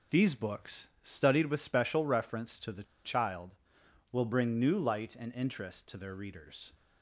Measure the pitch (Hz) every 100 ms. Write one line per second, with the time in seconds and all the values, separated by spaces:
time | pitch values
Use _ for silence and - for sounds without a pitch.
0 | _ 156 202 135 107 101 - - - _
1 | - - 139 139 156 147 - 127 117 160
2 | 151 120 - 113 113 - - 98 - _
3 | - 127 110 90 90 98 _ _ _ _
4 | _ 123 117 123 120 117 131 202 131 107
5 | 113 - 117 120 131 - 92 - - 95
6 | 98 95 101 92 - - - - _ _